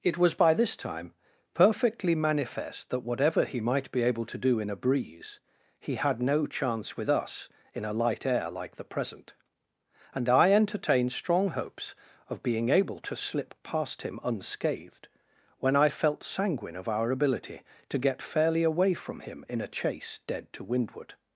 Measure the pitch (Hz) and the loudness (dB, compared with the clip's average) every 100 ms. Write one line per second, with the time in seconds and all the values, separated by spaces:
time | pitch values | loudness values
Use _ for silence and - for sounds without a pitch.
0 | 185 170 175 - 165 165 226 - - 82 | -2 2 2 6 4 4 0 -2 -8 -8
1 | 85 _ _ _ _ - 202 - 240 - | -10 _ _ _ _ 4 4 6 0 0
2 | 180 160 156 151 123 - 80 - - 127 | 0 2 2 2 -2 -6 -8 -10 -4 -4
3 | 120 120 147 175 143 127 113 135 131 127 | -2 2 2 4 0 0 0 0 0 0
4 | 120 117 113 107 131 117 104 101 127 139 | 2 0 -4 0 2 2 0 0 2 2
5 | 92 82 - - _ _ _ _ - 123 | -2 -10 -18 -18 _ _ _ _ -6 -2
6 | 143 120 127 147 147 - 131 113 104 - | -2 0 0 0 -2 -2 -2 -2 -6 -6
7 | 123 139 - - - _ _ 120 107 110 | 0 0 -2 -14 -18 _ _ -8 -4 0
8 | 117 113 135 123 85 90 92 - - - | 0 0 -2 -2 -2 -6 -10 -10 -8 -6
9 | 127 - - _ _ _ _ _ _ _ | -6 -10 -20 _ _ _ _ _ _ _
10 | - 135 120 127 180 202 214 196 - 131 | -10 -4 4 6 8 6 4 0 2 2
11 | 123 - - 175 196 120 - - - - | 2 -2 0 2 2 -2 -6 -10 -14 -14
12 | - _ _ 101 127 113 117 165 151 95 | -20 _ _ -4 0 0 4 2 2 -6
13 | - 120 - 147 - - - 156 156 - | -8 -8 -4 -4 -6 -14 -6 -4 -4 -6
14 | 98 95 127 110 - - 160 113 82 _ | -8 -4 -4 -4 -6 -2 -2 -2 -8 _
15 | - _ _ _ _ _ 135 143 147 - | -20 _ _ _ _ _ 2 6 4 4
16 | 156 151 - - 202 143 95 87 101 110 | 0 0 -8 -2 0 0 -4 -6 -2 0
17 | 117 131 139 113 - 82 _ - _ 131 | 0 2 2 0 -4 -14 _ -20 _ 0
18 | 135 131 - 160 160 165 165 156 190 180 | 0 -2 -4 0 2 2 0 2 2 0
19 | - 123 - - - 120 104 - 160 90 | -6 -10 -10 -12 -6 -4 -4 -2 -4 -4
20 | - - - 92 80 - 98 123 113 - | -12 -12 -6 -6 -8 -14 -2 -2 -2 -6
21 | - - _ | -16 -20 _